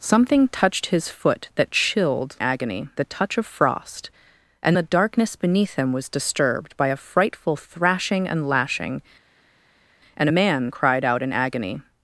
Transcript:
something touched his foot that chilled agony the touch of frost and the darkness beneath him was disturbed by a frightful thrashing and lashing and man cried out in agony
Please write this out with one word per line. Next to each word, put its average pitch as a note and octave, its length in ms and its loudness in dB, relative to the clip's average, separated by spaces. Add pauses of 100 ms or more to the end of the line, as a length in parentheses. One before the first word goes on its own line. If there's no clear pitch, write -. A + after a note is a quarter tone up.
something B3+ 440 4
touched - 400 0
his E3 220 -2
foot - 460 -2
that - 140 0
chilled C#3 720 -2
agony B2 540 -4
the C#3+ 100 -2
touch - 340 -4
of A3+ 80 -2
frost - 640 -2 (500)
and E3+ 160 4
the F3+ 80 4
darkness G#3 540 0
beneath F#3+ 400 0
him C3 180 0
was C3 160 -6
disturbed C#3 680 -2
by C#3 120 0
a C3+ 100 -2
frightful - 580 0
thrashing F#3 720 0
and D3+ 220 -2
lashing C3 540 -2 (1160)
and D3 140 0
man D#3+ 400 0
cried C3 320 2
out B2 180 0
in C3 100 -4
agony B2+ 500 -2 (220)